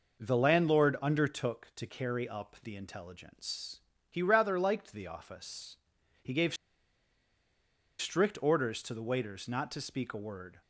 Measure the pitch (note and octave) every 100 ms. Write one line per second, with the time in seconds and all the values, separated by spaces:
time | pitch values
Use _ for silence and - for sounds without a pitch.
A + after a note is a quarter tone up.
0 | _ _ G#2 B2 C3+ E3+ E3 D3+ D3 C3
1 | C#3 D3+ C#3+ - B2 A2+ - - A2+ -
2 | B2+ B2 A#2+ G#2+ G2+ - A2+ G2+ G2 G#2
3 | F2 F2+ - _ - - - - _ _
4 | _ F3 F3+ A3 G#3+ F#3 F#3+ G#3 - A2
5 | F2+ E2+ - F2+ - - - - _ _
6 | _ _ - C3 E3+ - _ _ _ _
7 | _ _ _ _ _ _ _ _ _ -
8 | - D#3+ G#3 - C#3+ D#3+ B2 G#2+ - A2+
9 | A2+ B2+ G#2+ F#2+ - B2 C#3+ D3+ - C#3
10 | A#2 G#2+ G#2 F#2+ F2+ -